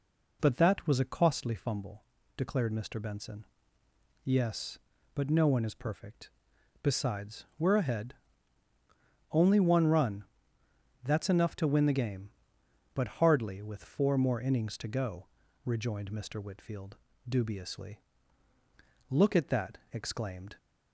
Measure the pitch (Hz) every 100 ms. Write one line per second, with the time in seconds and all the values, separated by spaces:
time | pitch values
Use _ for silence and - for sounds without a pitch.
0 | _ _ _ _ - 123 170 196 - 127
1 | 127 - 170 - 117 110 - 104 98 95
2 | _ _ _ - 131 131 117 110 - 110
3 | 107 104 - 107 - _ _ _ _ _
4 | _ _ - 131 117 - - - _ _
5 | _ - 139 160 151 131 110 - 113 104
6 | 104 - - _ _ _ _ _ 147 -
7 | 131 101 104 - - _ 170 208 147 110
8 | 123 - _ _ _ _ _ _ _ _
9 | _ _ _ 156 185 208 175 170 160 160
10 | 120 101 - _ _ _ _ _ _ _
11 | 123 156 - 175 170 - 151 147 147 131
12 | 113 95 101 _ _ _ _ _ _ -
13 | 123 - 165 147 107 95 107 104 - -
14 | 139 139 131 120 131 131 107 - 107 123
15 | 127 85 - _ _ _ 127 117 113 104
16 | 101 107 - 107 101 95 - 104 95 -
17 | _ _ 123 123 117 101 87 - 95 101
18 | _ _ _ _ _ _ _ _ _ _
19 | _ 135 202 175 - 120 92 - _ 113
20 | - - 104 92 98 - _ _ _